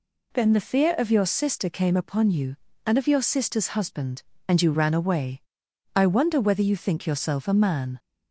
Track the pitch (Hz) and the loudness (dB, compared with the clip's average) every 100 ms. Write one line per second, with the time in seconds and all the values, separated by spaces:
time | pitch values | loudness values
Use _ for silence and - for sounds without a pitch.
0 | _ _ _ - 220 214 - 262 311 - | _ _ _ 0 2 2 0 0 0 0
1 | 220 220 185 - 294 - 180 - 185 180 | 0 2 0 -2 -4 -4 -6 -2 0 0
2 | - 208 220 165 131 135 - _ - 233 | -2 0 0 0 -4 -8 -18 _ -2 0
3 | 262 285 247 277 - 226 - 214 185 - | 2 0 0 -4 -2 -4 -4 -4 -4 -6
4 | 131 127 - - - 175 165 147 156 160 | -6 -8 -14 -14 0 2 4 2 2 0
5 | 180 170 131 131 _ _ _ _ _ 196 | 0 -2 -4 -10 _ _ _ _ _ 2
6 | 190 196 330 311 208 190 202 202 - 160 | 2 2 2 2 0 2 0 0 -2 -2
7 | - 147 - 143 - 202 208 151 131 127 | -2 -4 -2 -2 0 2 2 0 -4 -8
8 | _ _ _ | _ _ _